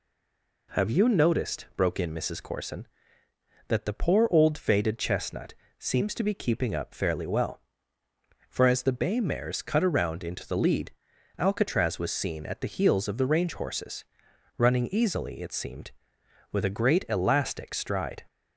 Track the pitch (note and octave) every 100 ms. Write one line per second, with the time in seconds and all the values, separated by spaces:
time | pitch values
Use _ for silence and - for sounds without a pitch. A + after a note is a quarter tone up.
0 | _ _ _ _ _ _ _ - G2+ C3+
1 | B3 G3 D#3+ C3+ D#2 - - - F2+ -
2 | E2+ D#2+ - E2+ - D2+ - E2+ A#2 _
3 | _ _ _ _ _ _ _ A2 - -
4 | - G3+ A3+ E3+ D#3 D3+ - G#2 G#2+ A2
5 | - G2 - - - - _ _ - B2+
6 | G#3 - G#3 G3+ - A2+ A#2+ D#2+ C2+ -
7 | F2+ D#2+ E2 A2 G2+ - _ _ _ _
8 | _ _ _ _ _ - B2+ B2+ - B2+
9 | D3 A#3 F#3+ C2+ D2 - - D3 F3+ C3+
10 | E2+ E2+ F2 F2+ - F#2 E3 A#2+ D2 _
11 | _ _ _ - F#3 - - - E2+ -
12 | E2+ - F#2 D#2 D2+ F#2+ - - F#3+ G2
13 | G2 A2+ C3 D#3 F3+ - C2 - - -
14 | - _ _ _ _ - A#2+ B2 B2 G#3
15 | A3+ F2 C2 C2 F2+ - - C#2 - -
16 | _ _ _ _ _ G#2 G2 G#2 A#2+ E3+
17 | - G2+ F#2+ C#3+ C3 - - - - G2
18 | D#2 - - _ _